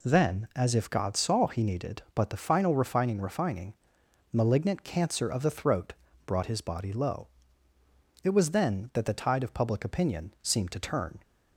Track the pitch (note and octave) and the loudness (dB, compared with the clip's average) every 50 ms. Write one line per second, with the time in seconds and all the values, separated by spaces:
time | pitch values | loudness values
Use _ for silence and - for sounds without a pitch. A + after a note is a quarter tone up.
0 | - B2 C#3 F#3 E3 F2+ F#2 G2 A2+ - _ C3 B2+ B2 A#2+ A2+ - - - G2 | 2 4 4 4 4 4 0 -4 -6 -6 _ 0 0 2 2 2 0 0 -2 -2
1 | G#2 G2+ G2 - - - F#3 A#3+ B3 - - A#2+ A2 G#2 F#2 F2 - D#2+ - - | -2 -2 -2 -2 0 2 2 2 2 0 0 0 0 0 0 -2 -6 -8 -10 -12
2 | - - _ - G#2+ - - G#2 - - D#3+ F#3 G3 F3+ D3+ C3+ B2+ - - B2 | -14 -6 _ -2 0 0 -2 -10 0 2 2 4 4 2 2 2 0 2 0 0
3 | B2+ B2 A2 G2 G2 F#2 - - E3+ F3+ A2 F2+ F2 G2+ - _ _ _ _ _ | 0 0 -2 -2 -4 -6 -4 -4 -4 -4 -4 -6 -10 -12 -14 _ _ _ _ _
4 | _ _ _ _ _ _ - A#2 A2+ A2+ B2+ C#3+ D#3+ G3 G3 - _ - - F3 | _ _ _ _ _ _ 2 2 4 4 4 4 2 0 -2 -2 _ -6 -2 -2
5 | E3+ D#3 - - A#2+ A2+ - B2+ C#3 D#3 - - - D3 A2+ F2+ F2 - - _ | -2 0 -2 -2 -2 -2 -2 0 -2 -2 -2 0 2 2 2 2 0 -8 -16 _
6 | - _ _ - _ - G2 F#2 F#2 - G2+ - - - E2+ E2+ F#2+ G2 G2 A#2 | -20 _ _ -20 _ -2 0 0 0 0 -4 -6 -4 -6 -8 -6 -6 -6 -4 -2
7 | C#3+ C3+ - - - _ _ _ _ _ _ _ _ _ _ _ _ _ _ _ | -2 -2 -4 -6 -12 _ _ _ _ _ _ _ _ _ _ _ _ _ _ _
8 | _ _ _ - - F#3 G3 G#3 F3 D3 E3+ G#3+ G3 B2 G2+ F#2+ G#2 B2 _ A#2 | _ _ _ -4 -2 2 4 4 4 4 4 2 2 2 0 -2 -4 -2 _ -2
9 | A2+ - - - - B2+ C3 C3 B2+ A2+ _ - B2 A#2 G#2+ - - F#2+ - - | 0 0 -2 0 0 0 0 0 0 -4 _ -2 0 0 0 -4 -4 -4 0 0
10 | F3+ D#3 F#2 D#2+ D#2+ F2+ - _ - - - A2+ F#2+ F2+ - F#2+ - - - C3+ | 0 0 0 -2 -6 -10 -14 _ -4 -2 0 0 0 -2 -4 -8 -6 -4 -4 -4
11 | F2+ D#2 - - - _ _ _ _ _ _ | -4 -4 -10 -16 -20 _ _ _ _ _ _